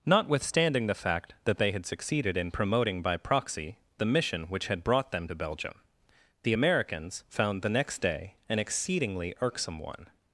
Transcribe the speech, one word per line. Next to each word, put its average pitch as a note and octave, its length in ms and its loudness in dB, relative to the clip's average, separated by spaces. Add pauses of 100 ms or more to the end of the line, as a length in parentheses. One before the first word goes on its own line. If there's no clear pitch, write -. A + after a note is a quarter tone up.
Notwithstanding D3 840 4
the G2+ 80 2
fact - 480 -2
that G#2+ 140 2
they G2+ 160 2
had G2 120 -4
succeeded G#2+ 520 -2
in F2 140 -2
promoting G#2 520 0
by F2 140 0
proxy - 600 -4 (180)
the A2 80 0
mission A#2 380 0
which F#2 240 -4
had F#2 140 -2
brought B2+ 300 2
them F2 160 -4
to E2 100 -8
Belgium, D#2 460 -8 (640)
the A2+ 100 2
Americans A2 800 0
found G#2 340 0
the G#2+ 60 0
next B2 320 -2
day F2 340 -2 (140)
an A2 100 2
exceedingly G#2 840 -2
irksome F2+ 380 -4
one. - 280 -12 (260)